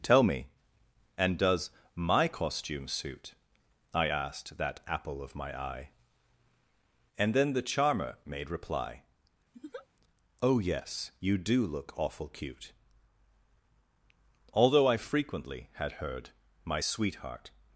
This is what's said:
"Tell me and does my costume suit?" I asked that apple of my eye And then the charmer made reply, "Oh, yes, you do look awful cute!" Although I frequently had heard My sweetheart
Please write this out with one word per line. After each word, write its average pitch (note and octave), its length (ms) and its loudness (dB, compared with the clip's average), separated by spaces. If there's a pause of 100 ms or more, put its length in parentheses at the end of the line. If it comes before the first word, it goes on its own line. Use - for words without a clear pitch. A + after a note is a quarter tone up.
"Tell C3 200 8
me C#2 240 2 (680)
and F#2 220 2
does F#2 320 4 (240)
my F#2 340 2
costume D2 600 -4
suit?" - 480 -10 (580)
I E2 140 2
asked D2 500 -4
that C#2+ 320 -4
apple D2+ 340 -6
of C2+ 140 -12
my C#2 180 -8
eye C2+ 360 -10 (1300)
And G#2+ 180 2
then C#3+ 160 4
the B2+ 100 0
charmer B2 600 0
made C#2+ 260 -8
reply, B1+ 540 -6 (1400)
"Oh, B2+ 160 4
yes, F2 600 -4
you G2 180 2
do G#2+ 300 2
look D2 320 -6
awful D2+ 300 -2
cute!" - 440 -12 (1800)
Although C3 360 6
I A#2+ 100 4
frequently C#2 800 -4
had D2 260 -6
heard C2 300 -8 (340)
My D2+ 160 -2
sweetheart D2+ 720 -4 (240)